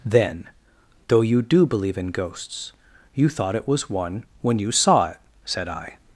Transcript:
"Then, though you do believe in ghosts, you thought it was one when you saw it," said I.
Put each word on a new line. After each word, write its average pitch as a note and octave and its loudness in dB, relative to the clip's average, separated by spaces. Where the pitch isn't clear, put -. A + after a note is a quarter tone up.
"Then, G2+ 2
though A#2 6
you A#2 2
do E3 4
believe G2 -4
in F#2 -6
ghosts, - -10
you D3 2
thought G2 -4
it A2 -4
was C#3 -2
one F#2+ -4
when A#2+ 0
you G#2 -2
saw B2 4
it," E2 -12
said F2+ -6
I. - -12